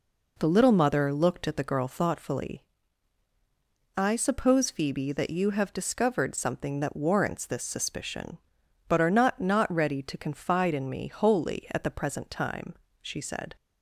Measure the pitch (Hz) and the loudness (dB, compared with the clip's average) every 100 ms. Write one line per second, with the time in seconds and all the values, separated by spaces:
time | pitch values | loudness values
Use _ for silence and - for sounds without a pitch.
0 | _ _ _ _ 160 185 262 196 143 147 | _ _ _ _ 4 6 6 6 4 4
1 | 143 143 175 - - 147 139 139 127 - | 0 2 2 2 -6 -4 -2 -2 -2 -2
2 | 170 151 - 135 - - _ _ _ _ | -2 -2 -4 -6 -6 -10 _ _ _ _
3 | _ _ _ _ _ _ _ _ _ - | _ _ _ _ _ _ _ _ _ -2
4 | 196 233 - 254 262 262 262 - 147 135 | 0 0 0 2 4 4 2 -2 -2 -2
5 | 135 147 - 165 202 208 196 - - - | -4 -2 -2 0 0 0 -2 -4 -8 -2
6 | 240 240 135 - 127 127 143 143 147 - | -2 0 -2 -2 -4 -4 -6 -4 -4 -2
7 | 151 202 135 - - 123 - - - - | 2 2 2 -2 -6 -6 -6 -6 -6 -6
8 | - - 50 - _ _ _ _ _ 165 | -8 -8 -10 -14 _ _ _ _ _ 4
9 | 165 208 240 - 185 208 214 165 151 139 | 6 6 4 2 0 0 0 0 0 -2
10 | 135 - 156 147 - 180 180 147 135 131 | -8 -8 -8 -6 -2 0 2 -2 -4 -6
11 | - - 214 202 - - - - 147 - | -8 0 2 4 0 -6 -6 -4 -4 -4
12 | 143 - - - 131 - - - _ _ | -6 -6 -10 -6 -6 -6 -12 -16 _ _
13 | - 156 - - - - _ _ | -12 -10 -8 -10 -10 -16 _ _